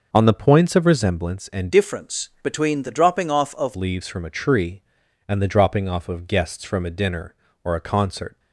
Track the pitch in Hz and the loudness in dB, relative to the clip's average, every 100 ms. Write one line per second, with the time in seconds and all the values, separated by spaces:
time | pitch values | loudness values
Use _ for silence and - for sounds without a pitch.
0 | _ 107 113 107 - 147 175 190 170 147 | _ 4 4 4 6 6 6 2 4 2
1 | 98 87 85 95 - 98 92 185 202 104 | 0 -2 -6 -8 -8 -8 2 2 2 -10
2 | - - - _ 143 - 156 147 127 120 | -10 -12 -12 _ -8 -2 -2 -2 -4 2
3 | 175 180 170 147 143 - 135 92 92 92 | 2 2 -2 -2 -2 -4 -6 -4 -4 -4
4 | - 95 82 - - 123 85 98 _ _ | -8 -10 -10 -6 0 0 0 -8 _ _
5 | _ _ - 101 95 104 95 104 95 90 | _ _ -4 -2 2 4 2 2 -4 -6
6 | - 87 87 98 87 - - 98 87 85 | -6 -10 -2 -2 -2 -8 -6 -6 -4 -4
7 | 98 85 82 _ _ _ 87 85 - 101 | -4 -4 -10 _ _ _ -4 -4 0 0
8 | 98 - - _ _ | 0 -4 -14 _ _